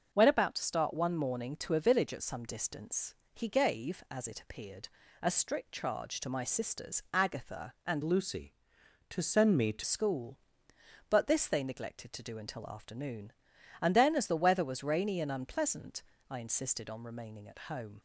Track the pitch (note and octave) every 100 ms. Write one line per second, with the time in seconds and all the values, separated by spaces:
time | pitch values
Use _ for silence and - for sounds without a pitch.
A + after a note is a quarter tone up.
0 | _ - A#3 D4 F#3+ - - E3 D#3 D3+
1 | E3+ E3+ C3+ B2 B2 D3+ - D#3+ F#3+ C4
2 | D3 - - A#2+ A#2 A2 - G2+ G#2+ -
3 | - - _ - A3+ C4 C4 A2+ B2+ F#3
4 | - C3+ A#2 - - - G2+ F#2+ - _
5 | - - - - - D4+ - - C3+ A#2
6 | A2+ - C3 B2+ B2 - A3+ - - -
7 | - F#3 F#3+ - - F2+ D#2+ - - D#3
8 | D#3 F#3 F#3 F2 C#2+ _ _ _ _ _
9 | _ - - G#3+ A3 E3 A2 A2 - -
10 | G#3+ D#3 A#2 C#3 _ _ _ _ - -
11 | _ G#3+ - D#4 - D3+ C3 B2+ A2+ -
12 | - - A#2+ A2 A2 B2 G#2 G#2+ - A2+
13 | C#3+ A2+ G#2 _ _ _ - - E3+ F#3+
14 | C#4 D#4+ - E3 F3 F#3 C#3 B2+ C#3 D#3
15 | G#3 F#3 D3 C3+ C3 - D4 D#3 D#3+ -
16 | - _ _ B2+ A2+ - C3 - G#2+ A2
17 | A#2 A#2 A2+ G#2+ G#2 - - D3 A2 G#2